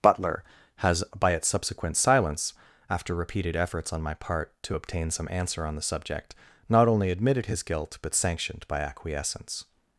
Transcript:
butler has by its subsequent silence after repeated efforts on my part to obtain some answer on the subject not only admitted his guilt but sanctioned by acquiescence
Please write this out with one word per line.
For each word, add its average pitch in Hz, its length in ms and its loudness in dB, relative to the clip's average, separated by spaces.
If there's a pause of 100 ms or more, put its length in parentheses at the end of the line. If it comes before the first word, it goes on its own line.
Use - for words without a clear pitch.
butler 90 420 4 (340)
has 90 260 2 (120)
by 92 180 4
its 82 140 0
subsequent - 480 -2
silence 107 580 2 (360)
after 90 240 -4
repeated 87 420 -4
efforts 85 380 -2
on 80 80 -4
my 76 140 -4
part 80 360 -4 (120)
to - 120 -6
obtain 80 380 -4
some - 180 -6
answer 90 360 -4
on 78 100 -4
the 76 60 -6
subject - 520 -6 (360)
not 117 180 8
only 101 240 4
admitted 113 360 2
his 90 160 -4
guilt 78 380 -4
but - 140 -4
sanctioned - 520 -2
by 73 120 -2
acquiescence - 840 -6 (320)